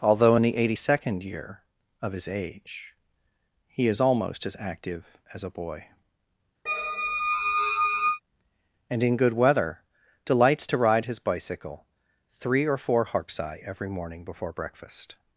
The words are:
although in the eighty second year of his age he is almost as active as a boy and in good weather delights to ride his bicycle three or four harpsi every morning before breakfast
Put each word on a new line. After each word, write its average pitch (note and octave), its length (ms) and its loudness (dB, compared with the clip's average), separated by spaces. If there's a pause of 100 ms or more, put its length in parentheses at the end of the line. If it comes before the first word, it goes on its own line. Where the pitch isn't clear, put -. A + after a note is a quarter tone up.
although A2+ 340 8
in A#2 80 6
the A#2 140 2
eighty A2+ 200 2
second G#2+ 500 0
year F#2+ 400 -12 (360)
of G#2 120 -4
his F#2 160 -6
age - 680 -8 (720)
he B2 220 0
is G#2 120 2
almost A#2 460 0
as F#2+ 140 -6
active F2 580 -8 (160)
as F#2 80 -8
a F#2+ 80 -8
boy E2+ 380 -10 (3000)
and A#2+ 120 -2
in B2 140 2
good B2 160 2
weather A#2 500 2 (440)
delights B2+ 420 4
to C#3+ 100 0
ride A2+ 280 4
his A#2+ 160 -6
bicycle E2+ 680 -6 (460)
three C3+ 320 0
or C#3+ 120 0
four A#2 280 2
harpsi D#2+ 580 -4
every G2 260 -8
morning E2+ 360 -8
before F2 260 -8
breakfast - 640 -10 (220)